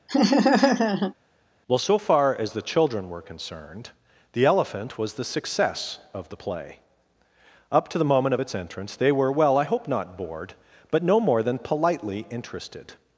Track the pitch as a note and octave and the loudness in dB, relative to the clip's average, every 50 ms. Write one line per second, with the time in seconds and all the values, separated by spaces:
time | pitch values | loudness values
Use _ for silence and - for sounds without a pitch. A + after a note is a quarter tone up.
0 | _ - - C4+ A#3+ G3 C4+ C4+ G3 C4 D4 G#3 - C4+ B3 - A#3 G#3+ G3 D#3+ | _ 0 2 2 4 4 4 4 6 4 4 6 4 4 4 2 0 0 0 -2
1 | G#3 F#3 - _ _ _ _ _ _ _ _ _ _ - B2 A#2+ - - G#3 G#3 | -2 -4 -6 _ _ _ _ _ _ _ _ _ _ 0 0 0 2 2 0 0
2 | G#3 - E3+ D3 C#3+ C3+ A#2+ G#2+ A2 G#2 - G#2+ - - - E3+ D#3+ C#3+ A#2+ G#2 | 4 2 4 4 4 2 0 0 -4 -4 -4 -8 -8 -2 2 2 2 2 0 -4
3 | F#2 F2+ E2+ E2+ - - E2 D#2+ - - F2 D#2+ D2+ D2 D#2+ G#2 A#2 - _ _ | -6 -8 -12 -12 -12 -16 -16 -16 -14 -14 -14 -14 -14 -16 -16 -16 -18 -18 _ _
4 | _ _ _ _ _ _ _ A#2 B2+ C#3+ F#3 G3 D3 - - G2 G#2+ B2+ - - | _ _ _ _ _ _ _ 2 4 4 4 2 0 -2 -6 -10 -10 -10 -6 -6
5 | A2 G#2+ - - A#2+ - - D#3 - - - - F#3+ G#2 F2 - - - - - | -6 -6 -4 -8 -8 -6 -6 -8 -6 -4 -2 -2 -2 -2 -2 -8 -10 -10 -12 -16
6 | - _ - G2+ F2 - F#2 _ - G2+ F#2 E2 C#2+ C#2 - _ _ _ _ _ | -18 _ -14 -14 -12 -12 -16 _ -8 -8 -8 -8 -10 -14 -18 _ _ _ _ _
7 | _ _ _ _ _ _ _ _ _ _ _ _ _ _ B2+ D3+ - - - E3+ | _ _ _ _ _ _ _ _ _ _ _ _ _ _ 0 0 0 2 -2 0
8 | D#3+ C#3+ C#3 C3 B2+ C#3 C3 A#2 C3+ - - G2 F2 E2+ - F#2 G2 G#2 - - | 2 4 4 4 4 2 0 0 -2 -4 -6 -8 -8 -8 -10 -12 -12 -12 -4 2
9 | B2 C#3 C#3+ C3+ C3+ C3 C3+ D#3 D#3 C#3+ C3 C#3 D3 - A#3 B3 - D#3 C3+ G#2 | 2 2 4 4 2 0 2 2 4 4 4 2 2 0 -2 -4 -2 -4 -4 -4
10 | F2+ F2 F2+ F2+ F#2 D#2+ D#2+ D#2 F2+ G2 - _ _ _ _ _ _ _ - E3 | -4 -6 -8 -10 -10 -8 -8 -10 -12 -12 -16 _ _ _ _ _ _ _ -2 0
11 | F3 E3+ G3 A3+ A#3 E3 A#2+ A2+ A2 B2 B2+ C3 - - D#3 D3+ D#3+ F3 E3+ C#3+ | 2 4 2 4 4 4 2 4 2 0 -2 -2 -2 -4 -2 0 0 0 0 -2
12 | G#2 G#2+ G2 G#2 G#2 - A#2 A#2+ A#2 - - F2 - - - - D#2 - - _ | -4 -6 -6 -6 -8 -8 -10 -10 -10 -10 -12 -12 -12 -12 -16 -18 -18 -18 -20 _
13 | _ _ _ | _ _ _